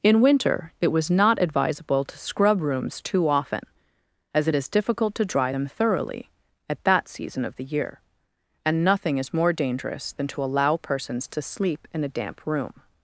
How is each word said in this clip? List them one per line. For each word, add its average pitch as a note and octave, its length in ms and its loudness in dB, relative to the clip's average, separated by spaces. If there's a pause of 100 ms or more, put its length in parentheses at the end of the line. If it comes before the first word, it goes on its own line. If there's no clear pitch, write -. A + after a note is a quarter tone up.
In A3 180 6
winter C4 600 2
it F3 60 2
was D#3+ 240 0
not G#3 300 4
advisable C#3+ 640 0
to - 120 -18
scrub G3+ 440 2
rooms C#3 400 -4
too F3+ 260 0
often, C#3+ 340 0 (720)
as D3+ 140 4
it D3+ 80 2
is C#3 160 -2
difficult G#3+ 460 0
to G#3+ 100 0
dry C3 260 0
them C3+ 200 -2
thoroughly F#3 640 -2 (380)
at - 140 -6
that F#3+ 240 4
season - 380 -6
of - 100 -8
the - 80 -12
year, C#3+ 380 -6 (640)
and D#3+ 180 2
nothing F3 360 2
is C3 140 -6
more E3+ 200 2
dangerous B2+ 580 -4
than C#3+ 180 -6
to - 140 -6
allow C#3+ 340 0
persons C3 520 -6
to - 120 -6
sleep E3+ 520 -6
in D3+ 100 -4
a C#3 60 -4
damp - 360 -8
room. D3+ 360 -4 (220)